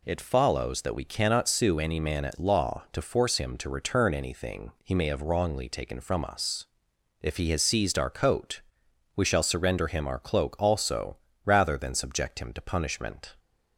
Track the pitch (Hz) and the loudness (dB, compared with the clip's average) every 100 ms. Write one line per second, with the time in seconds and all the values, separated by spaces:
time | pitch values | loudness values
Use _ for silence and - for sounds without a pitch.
0 | - 85 - 127 135 71 62 64 67 58 | -6 -8 2 4 4 2 0 -4 -4 -6
1 | 69 - 107 120 - - 113 78 78 80 | -6 0 4 4 2 2 2 2 0 0
2 | 78 76 69 - 90 98 62 - - - | 0 -2 -4 -2 2 2 2 -4 -6 -8
3 | - 120 123 - 65 62 - 69 - 127 | -2 0 2 0 -4 -6 -6 -6 0 2
4 | 110 73 65 62 58 50 55 _ - 92 | 4 2 -4 -8 -8 -8 -12 _ -2 0
5 | 78 69 76 85 87 69 62 - 62 60 | 2 -2 0 2 2 -2 -6 -8 -8 -10
6 | - 90 67 - - - - _ _ _ | -4 -2 -2 -6 -6 -6 -10 _ _ _
7 | _ _ 78 - 82 78 - 113 95 - | _ _ -6 -2 0 2 2 2 0 0
8 | 65 - 139 82 - - - _ _ _ | -2 0 2 2 -4 -16 -16 _ _ _
9 | _ - 95 87 - 87 92 92 82 80 | _ -2 2 2 2 2 2 2 0 -2
10 | 71 64 - 104 73 - 104 107 - 58 | -4 -6 0 0 0 2 2 2 0 -2
11 | 50 - _ _ - 101 87 69 65 - | -4 -10 _ _ 4 6 6 0 -2 -4
12 | 64 65 67 - 60 - - 90 76 - | -4 -4 -6 -6 -12 -12 -4 -2 -2 -4
13 | 57 - - - _ _ _ | -8 -10 -18 -20 _ _ _